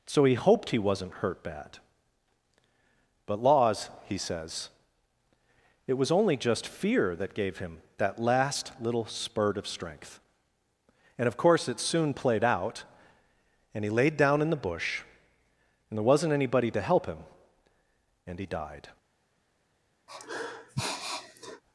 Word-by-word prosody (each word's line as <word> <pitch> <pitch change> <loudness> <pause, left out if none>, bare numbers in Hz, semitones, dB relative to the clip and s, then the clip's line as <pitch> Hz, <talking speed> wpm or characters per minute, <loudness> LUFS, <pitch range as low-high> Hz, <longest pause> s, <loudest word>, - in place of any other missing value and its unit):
So 150 - +4
he 130 -1 +7
hoped 190 - +4
he 125 - +1
wasn't 95 -3 -2
hurt - - -5
bad. - - -12 1.5
"But 105 0 -4
laws," 120 -5 +4 0.2
he - - -5
says, - - -6 1.2
"it - - +1
was 135 +3 0
only 185 -3 +4
just 115 -2 -1
fear 195 - 0
that 95 +1 -7
gave 95 -3 -4
him 80 -4 -11 0.2
that 100 +3 -1
last 130 +3 +1
little 115 0 -2
spurt 115 -3 -2
of 100 - -7
strength, - - -10 1.0
and 120 - +1
of 120 - -2
course 170 -5 +5
it 125 - -5
soon 165 -3 +1
played 120 -5 0
out - - 0 0.9
and 110 -1 -5
he - - -2
laid 125 +8 +3
down 145 0 +5
in 150 - +1
the 165 - +1
bush, 85 - -4 0.9
and 110 - -8
there 105 - -2
wasn't 145 +6 +5
anybody 130 -4 +2
to - - -2
help - - +2
him, - - -10 1.0
and 90 -1 -11
he 100 - -8
died." - - -10
120 Hz, 135 wpm, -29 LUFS, 105-145 Hz, 1.5 s, he